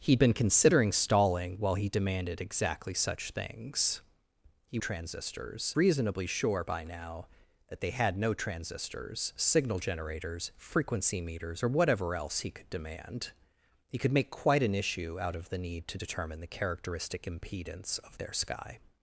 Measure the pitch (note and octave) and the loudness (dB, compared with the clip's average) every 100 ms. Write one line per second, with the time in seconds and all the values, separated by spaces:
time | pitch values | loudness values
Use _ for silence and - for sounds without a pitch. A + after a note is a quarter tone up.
0 | - B2+ B2+ A2 A2+ - A#3 E3+ G#2+ - | 6 8 8 8 4 8 8 8 6 2
1 | - G#2 G2+ F2 F2+ F#2+ G2+ F#2 G2+ G#2+ | 4 6 6 4 -2 -2 0 2 2 2
2 | G2 F#2+ E2+ E2+ F2+ - F#2+ D#2 - F#2 | 2 0 -2 -4 -4 0 0 -2 -4 -2
3 | - F2+ - - F#2+ A2+ A#2+ C#3 - - | -2 -2 -6 -6 -8 -8 -6 0 0 -2
4 | - _ _ _ - _ _ A#2 - F2+ | -10 _ _ _ -20 _ _ -4 -4 -6
5 | E2 - - - - - - D3 F#3 C#3+ | -6 -8 -8 -8 -10 -6 -2 4 4 4
6 | A2 G2 F2+ - A#2+ F#2+ E2+ E2+ E2 E2+ | 0 -2 -4 0 0 0 -2 -6 -6 -10
7 | E2 E2 - - _ _ _ - F2+ B2 | -10 -10 -12 -20 _ _ _ -4 -4 2
8 | A2 F#2 A2 G#2 - E2 E2 - - - | 0 2 0 0 -4 -6 -8 -8 -8 -8
9 | A1+ A2+ - - - D#3+ C3 F#2+ G2 E2 | -8 -6 -8 -2 4 4 4 -2 -2 -4
10 | D#2+ D#2 E2+ E2+ - - - E3+ - G#2+ | -4 -6 -6 -6 -8 -12 0 0 2 0
11 | - F#2+ E2+ E2 E2 E2 A#2+ C#3 D#3+ A2 | 0 -2 -6 -6 -8 -2 0 4 4 4
12 | F2 F2 D2+ - F#2 - - F2+ D#2 D#2+ | 0 -2 -2 -4 -6 -10 -8 -8 -6 -10
13 | - B2 - _ _ _ _ _ _ A#2+ | -10 -8 -10 _ _ _ _ _ _ -2
14 | C3 C#3 B2+ - D3+ C#3+ A#2 G2 - - | 2 2 0 0 2 4 4 2 0 -4
15 | E2 E2+ F2+ E2+ E2+ F#2 F2+ E2 - F#2 | -6 -4 -4 -4 -6 -6 -4 -6 -8 -8
16 | - - D#2+ D#2+ E2 - F#2+ E2+ - E2+ | -6 -6 -6 -8 -10 -4 -2 -2 -4 -6
17 | - - - E2+ - F#2+ E2+ E2 - - | -6 -6 -6 -8 -8 -8 -8 -10 -8 -8
18 | - - - - - - - - - _ | -8 -12 -6 -4 -4 -6 -8 -14 -20 _